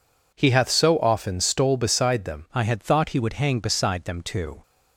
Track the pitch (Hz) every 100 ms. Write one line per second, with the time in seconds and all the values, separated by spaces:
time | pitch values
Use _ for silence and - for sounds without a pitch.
0 | _ _ _ _ 143 131 123 - 160 165
1 | 113 110 - 90 - - 135 131 101 -
2 | 127 123 87 76 - 127 110 117 - 151
3 | 156 143 113 - 143 123 101 - 110 90
4 | - 87 - 101 78 69 _ _ _